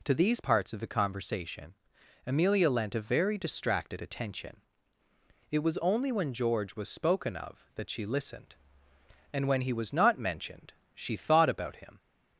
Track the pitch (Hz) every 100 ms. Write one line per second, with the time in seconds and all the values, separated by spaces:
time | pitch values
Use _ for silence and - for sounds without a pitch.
0 | - 131 196 233 - 110 - 104 107 117
1 | 101 95 - 101 85 - 82 - _ _
2 | - _ - 139 180 202 165 120 107 113
3 | 107 127 196 214 160 - 120 95 - 90
4 | 92 - 110 90 - - _ _ _ _
5 | _ _ _ _ _ 151 160 160 175 220
6 | 269 226 151 120 120 117 101 - 101 -
7 | 160 190 123 87 80 - _ - 104 -
8 | 104 139 - 113 110 - _ - _ _
9 | _ - _ 139 139 131 127 117 110 147
10 | 214 185 104 85 - - - _ _ -
11 | - 107 - 160 165 117 85 - - -
12 | _ _ _